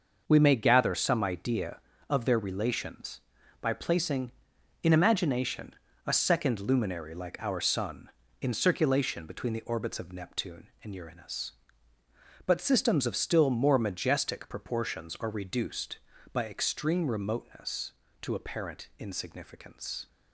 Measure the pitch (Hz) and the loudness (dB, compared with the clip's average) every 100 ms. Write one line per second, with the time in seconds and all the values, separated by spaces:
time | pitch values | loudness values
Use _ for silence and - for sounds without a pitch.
0 | _ _ _ 151 147 123 117 127 110 87 | _ _ _ 8 8 6 6 6 6 -2
1 | - 120 98 90 - 113 82 - _ _ | 0 2 0 -2 -2 -2 -4 -8 _ _
2 | _ 139 120 117 101 95 117 - - - | _ -2 2 2 0 -2 -2 -2 -8 -12
3 | - - _ _ _ _ 120 110 - 175 | -16 -16 _ _ _ _ -4 -4 0 0
4 | - 135 123 _ _ _ _ _ 165 160 | 2 -2 -4 _ _ _ _ _ 4 6
5 | 190 202 160 123 127 - - - _ _ | 6 4 2 0 -2 -6 -14 -18 _ _
6 | - - - 170 135 107 104 131 104 87 | -2 -2 2 2 2 0 2 2 2 -4
7 | 78 85 90 - 107 92 - - 95 78 | -8 -8 -8 -6 -4 -2 -2 -2 -4 -8
8 | - _ _ _ 127 113 185 156 143 135 | -18 _ _ _ -4 2 0 2 2 2
9 | 131 - 80 92 120 113 - 117 110 - | 0 -6 -12 -6 -4 -4 -4 -4 -4 -6
10 | 90 90 90 - 95 85 - _ 107 95 | -10 -10 -8 -8 -8 -12 -18 _ -12 -10
11 | 82 85 - - - _ _ _ _ _ | -12 -16 -14 -10 -10 _ _ _ _ _
12 | _ _ - - - 175 - 277 - 170 | _ _ -20 -12 0 0 4 2 4 2
13 | 123 - - 165 143 120 143 135 110 90 | 0 -4 2 4 6 4 4 4 2 0
14 | 123 139 - - - - - 117 113 - | 0 0 -2 -8 -10 -12 -4 -4 -4 -8
15 | 82 - 113 104 95 123 101 - - - | -10 -6 -6 -4 -4 -4 -4 -6 -10 -14
16 | _ - - 123 110 101 - - 147 180 | _ -20 -6 -6 -4 -4 -6 -2 -2 0
17 | 156 107 98 117 - - - - - _ | 0 -2 -2 -4 -6 -14 -10 -10 -10 _
18 | _ _ - 107 - 113 92 78 - _ | _ _ -6 -4 -4 -6 -6 -10 -18 _
19 | 104 92 87 90 85 - - - - - | -10 -8 -10 -12 -16 -16 -18 -14 -10 -10
20 | - _ _ | -12 _ _